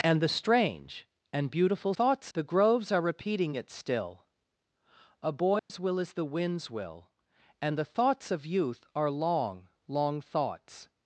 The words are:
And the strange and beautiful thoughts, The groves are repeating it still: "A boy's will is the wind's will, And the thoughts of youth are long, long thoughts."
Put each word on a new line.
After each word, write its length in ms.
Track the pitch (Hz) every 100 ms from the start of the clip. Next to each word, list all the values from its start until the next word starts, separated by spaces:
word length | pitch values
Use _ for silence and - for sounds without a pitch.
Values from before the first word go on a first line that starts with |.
And 160 | 165 160
the 100 | 160
strange 760 | - - 240 185 80 71 - - _ _
and 200 | 143 143
beautiful 420 | 160 185 196 196
thoughts, 400 | 190 247 269 -
The 100 | -
groves 480 | 151 180 214 240 208
are 80 | 190
repeating 560 | 170 165 208 208 165 135
it 120 | -
still: 580 | - - 120 90 95 _ _ _ _ _ _ _ - - _
"A 80 | 156
boy's 480 | 143 180 208 - -
will 180 | 185 185
is 140 | 175
the 120 | -
wind's 460 | 151 156 175 175 -
will, 400 | 113 90 82 - _ _ _ _ _
And 160 | 151 151
the 140 | 147
thoughts 400 | - 254 269 -
of 160 | 175 151
youth 400 | 185 139 117 _
are 160 | 147 151
long, 560 | 143 165 165 117 92 95 _ -
long 320 | 143 147 147
thoughts." 680 | - 160 131 85 _ - - _